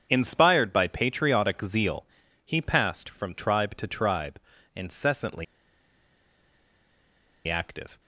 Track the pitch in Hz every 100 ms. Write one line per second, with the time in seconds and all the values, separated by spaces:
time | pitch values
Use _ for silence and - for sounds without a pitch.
0 | _ 127 123 - 165 175 110 101 90 -
1 | 123 - 147 120 101 - 101 110 101 73
2 | _ _ _ _ _ 165 - 156 104 -
3 | - - 98 87 - 104 104 - - -
4 | 107 90 73 - _ _ _ - 92 -
5 | 143 139 113 - 98 _ _ _ _ _
6 | _ _ _ _ _ _ _ _ _ _
7 | _ _ _ _ 82 85 - - - -